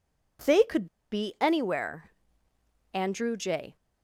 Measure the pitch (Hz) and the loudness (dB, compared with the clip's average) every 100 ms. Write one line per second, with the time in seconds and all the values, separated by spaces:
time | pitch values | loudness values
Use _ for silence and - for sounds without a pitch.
0 | _ _ _ _ - 330 523 277 175 _ | _ _ _ _ 4 6 6 2 -4 _
1 | _ 208 208 - 294 330 214 147 98 156 | _ -6 -6 0 2 2 0 -2 -4 -8
2 | - _ _ _ _ _ _ _ _ 190 | -18 _ _ _ _ _ _ _ _ -4
3 | 190 196 233 220 190 156 - _ _ _ | -4 -4 -4 -4 -4 -6 -8 _ _ _